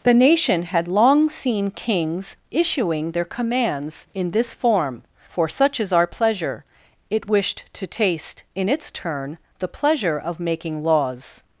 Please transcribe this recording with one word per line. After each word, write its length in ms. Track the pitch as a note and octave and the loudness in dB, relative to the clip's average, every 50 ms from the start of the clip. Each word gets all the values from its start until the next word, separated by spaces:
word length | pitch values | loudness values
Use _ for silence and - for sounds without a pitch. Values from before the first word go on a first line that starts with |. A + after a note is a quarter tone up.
| _ | _
The 120 | B3 A#3+ | 6 6
nation 480 | A#3+ B3+ C#4+ E4+ D#4 - - G3 E3+ F3 | 6 6 6 6 4 4 2 2 0 0
had 240 | - F#3+ E3+ E3+ | 0 0 -2 0
long 420 | F3 F3+ G3+ A3+ C4 C#4+ D4+ D#4 D4+ | 2 2 4 6 6 6 6 4 2
seen 400 | - - - C4 A3+ G#3 G3+ G3 | 0 -2 -2 -2 0 0 -2 -2
kings 680 | G3 - - - G#3+ F3+ D#3+ D#3 E3 F#3 F#3+ - - _ _ _ | -4 -4 -2 0 0 0 0 0 -2 -4 -6 -10 -14 _ _ _
issuing 600 | - D4 F4 - - D4 G#3+ E3+ D#3+ D3+ D#3 E3 | -2 -2 0 0 0 0 0 0 0 -2 -2 -2
their 140 | E3 F3 E3+ | -2 -4 -4
commands 840 | E3+ - - A#3+ A3+ A#3+ B3+ B3 G3 D3 C#3 C#3+ D#3 - - - _ _ | -4 -4 -4 -2 -2 0 0 0 0 -2 -4 -6 -8 -10 -12 -16 _ _
in 160 | F#3+ F3+ F3 | -4 -4 0
this 200 | E3+ G#3+ A#3+ - | 0 0 -2 -2
form: 520 | - _ - A#3+ A3 F#3 D3+ C3+ B2 A2 - _ _ _ _ _ | -4 _ 2 2 2 2 0 -2 -4 -8 -14 _ _ _ _ _
FOR 180 | - - E3 | -2 -2 -2
SUCH 320 | D3+ - - C#4 C#4 C#4 - | -2 2 0 0 0 2 -2
IS 140 | G#3+ F3 F#3 | -2 2 2
OUR 140 | E3+ E3+ | 2 2
PLEASURE; 580 | E3+ - - A#3 A3+ A3 F3+ F3 C#3+ B2 - - _ _ _ _ _ _ _ _ _ | 2 0 0 0 0 0 0 -4 -6 -6 -8 -12 _ _ _ _ _ _ _ _ _
it 180 | G#3+ A3 - | -4 -4 -2
wished 380 | G3 G#3+ G3+ G3 - - - - _ - | 0 0 0 0 -2 -6 -8 -14 _ -10
to 140 | - G3 | -10 -10
taste 560 | - - - A3 F#3+ E3+ D#3 - - - - _ _ _ | -8 -2 0 0 0 0 -2 -4 -8 -10 -10 _ _ _
in 140 | G3 F#3 G3 | -2 0 0
its 220 | C4 D#4+ - - | 0 -2 -2 -10
turn 480 | - - - F3 D3+ C#3 C3+ C#3 D#3+ _ _ _ _ _ | -12 -8 -6 -4 -4 -4 -6 -6 -10 _ _ _ _ _
the 100 | F#3 F3+ | -8 -8
pleasure 500 | - - - D4 D#4+ C4+ G#3+ F3 D3+ D3 | -6 -2 0 0 0 2 0 -2 -2 -2
of 200 | - E3 E3+ D#3 | -4 -6 -6 -4
making 440 | F3 E3+ E3 D#3+ - E3 D#3 D3+ | -2 -2 -2 -2 -4 -6 -6 -2
laws. 640 | D3+ E3 D#3+ D3+ C#3 B2+ B2+ B2 - - - - _ _ _ _ | 2 2 2 2 2 0 -4 -8 -12 -16 -16 -18 _ _ _ _